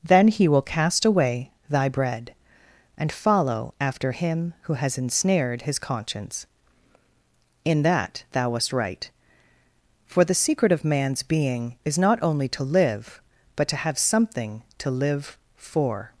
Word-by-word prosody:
then 185 +4 +8
he 210 -4 +5
will 145 -3 +5
cast 165 +8 +1
away 135 - +2 0.2
Thy 140 -2 +2
bread 125 -3 -3 0.6
and 155 0 -3
follow 165 - +1
after 130 -1 -2
him 170 +3 -3
who 165 - -3
has 135 -3 -2
ensnared 130 0 +1
his 145 -1 -2
conscience. 105 -6 -7 1.2
In 155 -2 +2
that 170 +1 0
Thou 125 -2 0
wast 120 +1 -1
right. 125 -5 -4 1.0
For 180 +8 +4
the 185 - 0
secret 235 - +3
of 170 - +2
man's 135 -3 0
being 130 -5 -2
is 150 +2 -1
not 205 +5 +4
only 150 -5 0
to 135 - -4
live 145 - 0 0.3
but 145 - 0
to - - +1
have 155 -1 -3
something 120 - +1 0.2
to 140 - -4
live 140 +2 -3 0.2
for. - - -3
145 Hz, 145 wpm, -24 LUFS, 130-170 Hz, 1.2 s, then